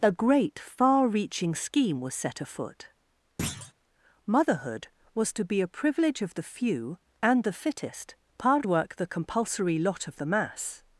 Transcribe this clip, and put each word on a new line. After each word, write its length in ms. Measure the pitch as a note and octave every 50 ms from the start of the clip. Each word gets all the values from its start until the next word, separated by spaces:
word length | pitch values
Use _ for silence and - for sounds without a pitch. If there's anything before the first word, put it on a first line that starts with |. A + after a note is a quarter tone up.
| -
A 80 | G#3
great, 460 | F3+ - A3 A#3+ C#4 C#4+ G#3+ - _
far 500 | - - - - - B3 C4 C4+ C4+ C4
reaching 460 | A#3+ G3+ G#3+ G3+ - - - F3+ E3+ D#3+
scheme 480 | - - - - D4 C4+ G#3 D3 B2+
was 140 | B2+ C3 -
set 260 | - - C#3+ - -
afoot. 480 | - - - - B2 - - _ - - _ _ _ _ _ _ _ _ _ - - - - - - - _ _ _ _ _ _ _ _ _ _ _
Motherhood 640 | - G#3+ C4+ D#4+ D4+ A3 C3+ A#2+ B2+ A2+ A2 - - _ _ _ _ _
was 160 | A3 A3 - -
to 120 | - G#3
be 160 | F3 G#3 G3
a 80 | F#3 F3+
privilege 520 | - - - D4+ C#4+ - E4 D#4 C#4+ -
of 140 | G#3 F3 -
the 80 | - D#3+
few 540 | - - - B3 A#3+ E3+ A#2+ A2+ B2 F3 _ _ _ _ _
and 220 | - A3+ B3+ B3 A3
the 100 | G#3 F#3
fittest; 640 | - - D#4 C#4+ - - - - - - - - _ _ _ _ -
hard 240 | - B3+ C#4 D4 C#4
work 320 | G3 F3 D#3+ D#3+ - -
the 120 | - F#3
compulsory 720 | - - - D#3+ - - A3+ A3+ - - - G3 F3 E3 D#3
lot 280 | D#3+ G3 F3 - -
of 140 | D#3 - -
the 80 | C#3+
mass. 560 | D3+ F#3+ G#3+ F3 - - - - - - - _ _ _